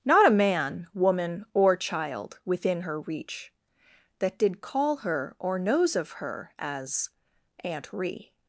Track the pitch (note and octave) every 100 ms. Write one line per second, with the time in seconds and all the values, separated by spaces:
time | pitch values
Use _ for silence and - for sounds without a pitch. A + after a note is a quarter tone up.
0 | B3+ F4+ G4 G#3 G3+ F3 C#3 E3+ E3+ F#3+
1 | F#3 F3+ F3 E3+ G#3 G3 G3 F3+ - D#3+
2 | D3+ A#2+ G#2 - - F3+ D3+ F3 F3+ D#3
3 | D#3 D#3+ - - - _ _ _ _ _
4 | _ _ F#3+ _ G#3 - - C4+ D4 G3
5 | G3 D#3 C3 - F3+ F#3 F#3 D4+ F4 F#3
6 | D#3 - D3 - - - D3 C#3+ C3+ -
7 | - _ _ _ _ - F3+ D#3 - G3+
8 | F#3 - - _